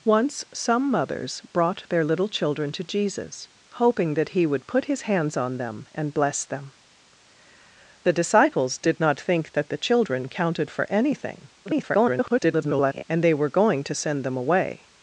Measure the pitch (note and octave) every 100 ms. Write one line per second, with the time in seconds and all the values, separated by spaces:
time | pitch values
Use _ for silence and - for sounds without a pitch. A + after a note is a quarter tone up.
0 | A3+ G#3+ C#4 - - - - A#3 C#4 G#3+
1 | C3+ - D#3+ - - F3 E3+ F3 - F3
2 | D#3 D#3+ G#3 - D#3 D3 D3 C#3+ E3+ G3+
3 | G3+ D3+ E2+ - - _ _ - A#3+ A#3+
4 | E3+ D3+ D3 F#3+ D#3+ C#3 - B3 C#4 C4+
5 | - F#3+ D3+ C#3+ B2+ B2+ A#2 G#2+ - -
6 | D3+ D3+ C#3+ - - C3+ C#3 _ _ _
7 | _ _ _ _ - - - - - -
8 | F3+ E3+ E3+ G#3+ C#4+ D#3+ B2+ - - -
9 | D#3+ C#3 - E3+ D#3 - C#3+ D3+ - A#3+
10 | A3+ B2+ C3 - E3+ E3+ D3+ - - G3+
11 | C#4 - - - - _ - D#4 - G3
12 | A#3+ B2 B3+ F3 E3 D#3+ D3 C#3 C#3 C3+
13 | - E3 E3 D3 D3 F3+ A3 C#3 C#3+ D3+
14 | D#3+ D3 C3 C3 B2+ F3+ F#2+ - _ _